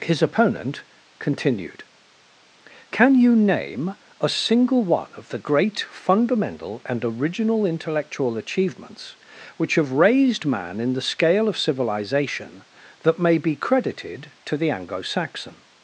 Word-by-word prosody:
His 165 Hz, -3 st, 0 dB
opponent 230 Hz, +1 st, 0 dB, 0.4 s
continued: -, -, -3 dB, 1.1 s
"Can 250 Hz, +4 st, +6 dB
you 245 Hz, -2 st, +7 dB
name 195 Hz, -3 st, +1 dB, 0.2 s
a -, -, +1 dB
single 245 Hz, +2 st, +3 dB
one 170 Hz, -6 st, -1 dB
of -, -, -18 dB
the -, -, -6 dB
great 170 Hz, +9 st, 0 dB
fundamental 210 Hz, -, -1 dB
and 125 Hz, -2 st, -4 dB
original 180 Hz, -, 0 dB
intellectual 150 Hz, -7 st, -3 dB
achievements 190 Hz, -, -5 dB, 0.4 s
which 165 Hz, -3 st, 0 dB
have 150 Hz, -6 st, +1 dB
raised 225 Hz, -, +4 dB
man 100 Hz, -6 st, -3 dB
in 125 Hz, +2 st, -1 dB
the 130 Hz, 0 st, -4 dB
scale 190 Hz, -, +2 dB
of -, -, -6 dB
civilization 130 Hz, -1 st, -2 dB, 0.4 s
that 160 Hz, +2 st, +2 dB
may 170 Hz, -2 st, +4 dB
be 160 Hz, -2 st, -1 dB
credited 155 Hz, -, -3 dB
to 150 Hz, -, -2 dB
the 160 Hz, +1 st, 0 dB
Anglo 90 Hz, -, -6 dB
Saxon? -, -, -5 dB
165 Hz, 130 wpm, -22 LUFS, 135-220 Hz, 1.1 s, you